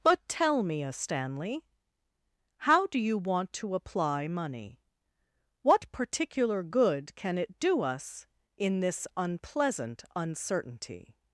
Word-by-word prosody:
'But 340 +2 +6
tell 300 -7 +3
me, 155 -5 -2
a 135 - -5
Stanley, 140 - -4 0.9
how 330 +6 +7
do 290 -8 -2
you 220 -2 +1
want 185 -1 -1
to 210 -4 -5
apply 150 -6 -1
money? 130 - -7 0.8
What 425 - +6
particular 245 - 0
good 155 - +2
can 180 -2 -3
it 185 +1 -4
do 355 0 +3
us 130 +2 -5 0.3
in 195 -2 0
this 180 -2 -1
unpleasant 175 - -2
uncertainty?' 160 - -5
185 Hz, 120 wpm, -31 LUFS, -, 0.9 s, how